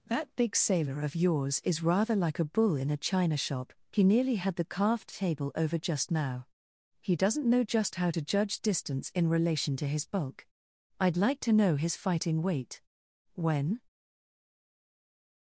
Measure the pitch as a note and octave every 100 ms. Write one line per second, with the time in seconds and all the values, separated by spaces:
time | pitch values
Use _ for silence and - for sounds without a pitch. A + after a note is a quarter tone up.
0 | - B3+ D#4+ - A#3+ - - F3+ C#3+ D3
1 | D3 E3 F3+ D#3 C3+ C#3+ - D#3+ E3 F3+
2 | A3 G#3+ E3+ - D#3 - A3+ C#3+ C3+ D3
3 | - F#3 F3 D3+ - C3 C3 - _ -
4 | F#3+ A3+ C4 A3 F#3 F3+ E3 - G#3 A#3
5 | - - F#3 D3+ C#3+ - D#3+ E3 - D3
6 | - D#3+ C#3 B2+ - _ _ _ _ _
7 | - E3+ F#3+ D4 B3 B3 A#3+ A3 G#3 -
8 | F3+ E3 D3 G3+ G#3 - G#3+ F#3+ - C3+
9 | - F3+ E3 E3 E3+ D#3 - C3+ C#3 D3+
10 | - G3 C3+ - - _ _ _ _ _
11 | F#3 E3+ G#3 C#4+ - G#3+ G3+ C#3+ E3 -
12 | F#3+ E3+ E3+ D#3+ F3+ D3 A#2+ - _ _
13 | _ _ _ - E3 D3 D3 A#3 _ _
14 | _ _ _ _ _ _ _ _ _ _
15 | _ _ _ _